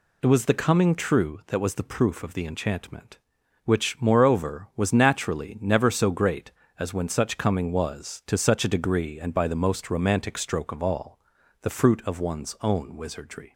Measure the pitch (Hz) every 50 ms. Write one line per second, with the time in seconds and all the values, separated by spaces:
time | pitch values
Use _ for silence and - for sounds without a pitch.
0 | _ _ _ _ - 127 135 127 - - 110 - - - 160 175 180 175 165 170
1 | - - 151 127 85 76 76 - _ - - 98 101 98 - - - _ - -
2 | 131 101 85 - - 82 - 92 85 78 78 - - 110 98 90 - - - -
3 | - _ - _ _ _ _ _ _ _ _ _ _ - 110 110 - - - _
4 | 123 110 113 117 127 139 131 95 78 73 73 76 98 _ _ - 104 - - 120
5 | 127 135 135 - - - 82 76 73 - 101 110 101 98 107 110 120 120 107 -
6 | 113 101 87 - 101 95 80 71 - - _ _ _ _ _ - 87 87 95 95
7 | 87 87 - - 113 - - - - 110 98 90 87 85 85 92 87 73 - -
8 | - - - - _ - 107 98 - - - - - 95 98 87 - 95 92 90
9 | 82 78 76 76 82 87 82 90 85 82 82 80 87 95 92 - - - 90 85
10 | 87 98 101 101 - - - - - - - 82 76 - 76 76 85 92 87 71
11 | - - _ _ _ _ _ _ _ _ _ _ - 107 - - - 127 113 -
12 | - 101 90 85 87 85 82 78 71 - - _ - 107 101 87 71 - 73 78
13 | 80 78 - - 73 - - - - - _